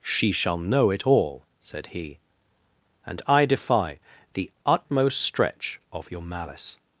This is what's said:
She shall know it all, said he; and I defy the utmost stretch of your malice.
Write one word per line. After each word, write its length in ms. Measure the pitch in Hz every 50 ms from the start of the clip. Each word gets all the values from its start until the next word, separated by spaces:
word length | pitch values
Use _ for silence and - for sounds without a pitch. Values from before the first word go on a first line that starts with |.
She 300 | - - - - - 104
shall 260 | 92 - - 95 87
know 320 | 85 85 92 120 139 127 101
it 160 | 95 98 -
all, 380 | 131 135 117 87 73 69 64 _ _ _ _
said 280 | - - - 76 73
he; 300 | - - 90 82 76 71 _ _ _ _ _ _ _ _ _ _ _ _ _ _ _ _ _ _
and 160 | - 87 - -
I 180 | - 143 147 147
defy 540 | 127 135 - - - 127 110 90 78 73 - _ - - - _ _ _
the 160 | 98 90 - _ _ _
utmost 560 | 143 156 - _ _ 143 135 135 139 - -
stretch 580 | - - - - 113 73 - _ - - - - _ _ -
of 160 | 85 80 -
your 140 | 90 87 85
malice. 560 | 85 87 87 85 76 67 - - - - _ _ _ _ _